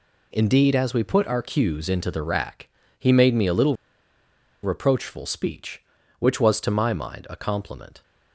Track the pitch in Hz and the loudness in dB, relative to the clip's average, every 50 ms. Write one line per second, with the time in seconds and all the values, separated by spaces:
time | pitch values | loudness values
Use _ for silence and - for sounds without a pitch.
0 | _ _ _ _ _ _ - 107 110 101 127 135 139 139 135 131 131 123 - 120 | _ _ _ _ _ _ -2 0 2 4 4 4 4 4 2 2 -2 0 0 -2
1 | 107 - - 196 202 - 127 123 - - - 151 120 87 78 76 80 92 95 90 | -2 2 2 0 0 0 -4 -4 -4 -4 -2 0 0 0 -2 -4 -2 -2 -2 -2
2 | - 90 80 80 76 80 95 80 62 60 - _ - _ _ _ _ _ _ _ | -2 -4 -4 -4 -4 -4 -4 -4 -6 -10 -12 _ -20 _ _ _ _ _ _ _
3 | - 127 127 127 127 131 120 117 104 90 87 98 131 151 131 - _ _ _ _ | 0 2 4 6 4 4 4 2 0 2 2 2 2 0 0 -4 _ _ _ _
4 | _ _ _ _ _ _ _ _ _ _ _ _ - 98 87 - - 139 135 123 | _ _ _ _ _ _ _ _ _ _ _ _ -4 -4 -4 0 0 0 0 0
5 | - - - - 69 - - - - - 78 - - - - - _ _ _ _ | -2 -10 -12 -12 -10 -10 -8 -6 -6 -6 -6 -8 -14 -16 -16 -16 _ _ _ _
6 | _ _ _ _ 117 131 - - 117 110 107 - - 110 104 107 110 117 110 80 | _ _ _ _ 0 0 2 4 4 4 4 2 -2 -2 0 0 0 0 -2 -4
7 | 62 57 - - - - - - - 104 104 101 101 - - - - - - - | -6 -8 -10 -14 -12 -14 -14 -8 -4 -4 -4 -4 -4 -8 -14 -16 -16 -20 -20 -20
8 | _ _ _ _ _ _ | _ _ _ _ _ _